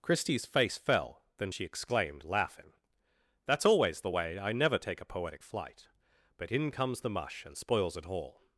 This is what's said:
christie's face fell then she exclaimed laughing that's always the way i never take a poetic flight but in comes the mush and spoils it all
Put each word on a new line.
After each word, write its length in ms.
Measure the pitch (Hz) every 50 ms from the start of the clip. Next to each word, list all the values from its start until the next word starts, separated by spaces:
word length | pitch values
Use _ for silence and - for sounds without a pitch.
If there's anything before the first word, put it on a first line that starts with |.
christie's 460 | - - 170 - - - 151 117 -
face 300 | - - 139 123 - -
fell 440 | - - - 131 95 69 62 - - _ _ _
then 140 | - 104 95
she 160 | 90 - 92
exclaimed 580 | 85 - - - - 123 113 92 73 73 69
laughing 500 | 65 80 95 104 92 - - - - - _ _ _ _ _ _ _ _ _ _ _ _ _ _ _
that's 200 | - 139 - -
always 360 | 208 220 180 123 87 76 -
the 100 | - 95
way 280 | 87 87 85 82 85 98
i 140 | 98 104
never 260 | 110 123 147 160 123 85
take 220 | - 104 87 -
a 60 | -
poetic 360 | - - 92 87 82 73 -
flight 460 | - - - 107 78 62 - - - _ _ _ _ _ _ _ _ _ _
but 140 | - 87 82
in 220 | 110 139 156 147
comes 300 | - - 131 131 123 -
the 80 | - 120
mush 360 | 101 92 73 - - - -
and 100 | 73 73
spoils 400 | - - - 123 107 95 85 -
it 120 | - 80 90
all 340 | 95 87 73 64 - _ _ _ _